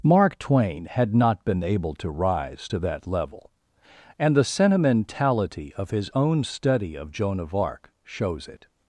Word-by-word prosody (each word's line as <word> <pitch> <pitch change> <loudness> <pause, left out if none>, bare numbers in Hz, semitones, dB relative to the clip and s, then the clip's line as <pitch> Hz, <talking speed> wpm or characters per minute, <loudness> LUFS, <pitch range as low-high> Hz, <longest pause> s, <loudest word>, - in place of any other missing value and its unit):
Mark 185 +5 +6
Twain 110 - +1
had 120 +3 -1
not 115 -2 +4
been 90 -2 -1
able 85 -4 -2
to 85 - -7
rise 90 +5 -3
to - - -3
that - - -5
level, - - -5 0.7
and 150 -1 +3
the 140 - +7
sentimentality 120 - +2
of 95 -1 -7
his 105 -3 -3
own 145 +2 +2
study 120 - -1
of 75 +1 -12
Joan 100 +1 -2
of 85 -3 -9
Arc - - -3
shows - - -6
it. - - -20
110 Hz, 160 wpm, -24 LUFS, 90-140 Hz, 0.7 s, the